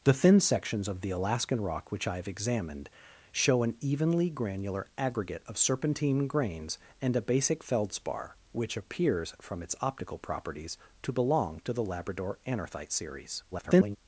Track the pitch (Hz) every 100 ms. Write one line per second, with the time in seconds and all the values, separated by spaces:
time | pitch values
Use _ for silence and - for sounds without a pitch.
0 | - 131 180 196 - 110 - 110 98 92
1 | 98 92 95 120 - 123 98 78 - 98
2 | - 90 95 90 107 117 82 71 73 -
3 | - - - - - 127 117 117 143 143
4 | 160 170 175 151 107 95 98 95 - -
5 | 135 120 90 82 - 107 - 131 151 147
6 | 143 135 139 147 113 82 78 - - -
7 | 131 120 101 127 - 160 - 117 101 -
8 | - - - - _ 117 110 110 - -
9 | 170 90 82 - - 92 85 - 131 131
10 | - 87 - 76 - 76 82 - - -
11 | - 127 123 156 92 82 - 120 104 87
12 | 90 90 95 - - 120 76 78 78 -
13 | 80 67 67 - - 90 - 175 104 202